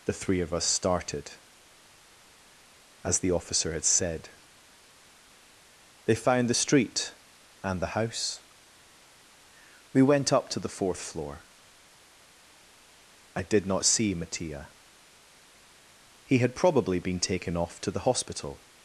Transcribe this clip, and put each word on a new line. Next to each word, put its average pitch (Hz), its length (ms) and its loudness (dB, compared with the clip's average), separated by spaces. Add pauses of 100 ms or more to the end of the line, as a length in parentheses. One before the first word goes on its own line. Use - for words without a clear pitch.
The 101 80 0
three 92 280 0
of 85 120 -2
us 82 120 -2
started. 87 640 0 (1700)
As 92 160 0
the 92 120 2
officer 82 420 0
had 80 120 -6
said, 82 440 0 (1800)
they 113 100 4
found 123 340 2
the 117 60 0
street - 640 2 (480)
and 92 160 -2
the 87 80 -4
house. - 560 -4 (1500)
We 131 100 6
went 143 300 4
up - 180 2
to - 100 -6
the 92 80 -6
fourth 92 320 -2
floor. 73 460 -10 (1900)
I - 60 -4
did 92 240 2
not 95 200 0
see 104 280 2
Mattia. 80 560 -8 (1500)
He 131 140 2
had 120 180 2
probably 110 440 2
been 90 200 -4
taken 90 360 -2
off 85 260 -4
to 101 100 -4
the 95 80 -4
hospital. - 680 -4 (160)